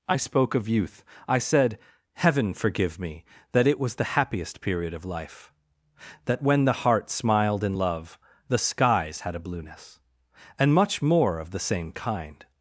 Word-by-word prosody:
I - - +2
spoke 130 0 +1
of 115 -5 -1
youth. 110 -6 -2 0.2
I 130 - +3
said, 125 -2 +2 0.3
Heaven - - +2
forgive 90 -1 -2
me, 85 -2 -9 0.3
that 125 +1 +5
it 145 - +3
was 130 -4 -2
the - - -1
happiest - - -2
period 85 -3 -3
of 85 +1 -11
life; 80 -5 -10 0.7
that 125 +2 -1
when 140 0 +4
the 130 - +4
heart 115 -3 +2
smiled 105 -4 +1
in 100 -2 0
love 85 -4 -4 0.3
the - - +2
skies 80 +1 +2
had 90 - -7
a - - -6
blueness; 85 -2 -12 0.6
and 140 +2 +4
much 200 +1 +3
more 150 - +3
of 80 +2 -10
the 95 - -6
same 85 -4 -3
kind. 85 - -7
105 Hz, 170 wpm, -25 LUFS, 85-130 Hz, 0.7 s, that